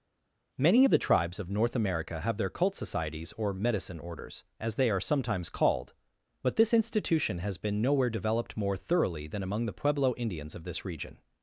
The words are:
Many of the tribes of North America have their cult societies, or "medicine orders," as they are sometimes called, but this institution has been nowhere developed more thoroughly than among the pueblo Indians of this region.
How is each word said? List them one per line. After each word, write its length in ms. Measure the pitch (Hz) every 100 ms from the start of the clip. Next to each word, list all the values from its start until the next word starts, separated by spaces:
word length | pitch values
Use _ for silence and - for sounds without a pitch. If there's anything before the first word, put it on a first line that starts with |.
| _ _ _ _ _ -
Many 260 | 147 226
of 80 | 262
the 80 | 160
tribes 420 | - 101 87 87
of 120 | 90
North 240 | 101 120
America 460 | 127 101 85 80 82
have 180 | 92 104
their 100 | 95
cult 260 | - 190
societies, 580 | 196 - 98 80 78 82
or 200 | - 104
"medicine 460 | 95 113 104 - 85
orders," 460 | 85 78 57 - _ _
as 180 | 113 110
they 120 | 127
are 100 | 95
sometimes 520 | - 143 123 95 87
called, 420 | - 143 69 65 _ _ _ _ _
but 140 | 131
this 180 | 120 226
institution 680 | 226 - 214 - 160 - 90
has 200 | 98 95
been 240 | 107 104
nowhere 260 | 120 143 127
developed 480 | 110 107 113 113 -
more 180 | 101
thoroughly 520 | 95 - 175 104 80 76
than 160 | 101
among 240 | 95 107 117
the 60 |
pueblo 420 | - 143 147 131
Indians 400 | 123 117 82 76
of 100 | 87
this 200 | 87 78
region. 340 | 95 82 76 - _ _